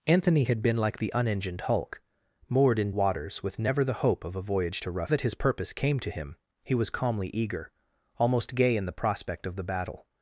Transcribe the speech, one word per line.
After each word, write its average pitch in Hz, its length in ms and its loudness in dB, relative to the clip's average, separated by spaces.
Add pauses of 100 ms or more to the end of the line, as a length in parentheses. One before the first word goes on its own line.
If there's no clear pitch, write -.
Anthony 165 380 6
had 113 160 2
been 117 160 4
like 107 200 0
the 110 160 -2
unengined 101 480 0
hulk, - 400 0 (480)
moored 127 300 6
in 104 140 2
waters 95 500 0
with 98 160 -4
never 135 240 0
the 131 120 0
hope - 300 0
of 90 120 -6
a 95 60 -4
voyage 95 380 0
to 92 100 -6
rough 87 220 -2
that 147 140 0
his 113 140 -2
purpose - 380 -2
came 139 260 -2
to 95 100 -6
him 73 280 -8 (260)
he 127 100 -2
was 113 160 2
calmly 110 400 -2
eager, 104 420 -4 (460)
almost 123 380 0
gay 123 200 4
in 98 100 -2
the 90 60 -4
prospect - 540 -4
of 90 100 -6
the 95 80 -6
battle. 92 440 -6 (140)